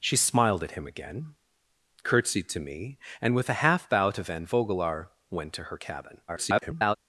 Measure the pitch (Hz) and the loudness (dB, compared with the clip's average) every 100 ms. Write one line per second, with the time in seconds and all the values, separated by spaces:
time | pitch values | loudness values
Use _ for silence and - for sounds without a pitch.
0 | - 135 - 127 113 95 80 - 71 - | 2 2 4 4 4 2 -2 -6 -8 -12
1 | - 127 156 - _ _ _ _ _ _ | -10 -10 -10 -16 _ _ _ _ _ _
2 | - 120 - 101 87 - 71 73 117 139 | 2 2 2 -4 -4 -8 -8 -10 -10 -12
3 | - - 117 123 127 120 151 175 - 104 | -18 -2 2 2 0 2 4 4 2 4
4 | 98 104 87 82 82 120 107 92 85 78 | 4 0 -6 -6 0 0 2 0 0 -2
5 | 90 _ _ 87 78 - 85 82 - 73 | -8 _ _ -6 -6 -10 -10 -10 -8 -10
6 | - - - 82 - 101 - 165 104 107 | -12 -20 -10 -8 0 0 0 2 2 2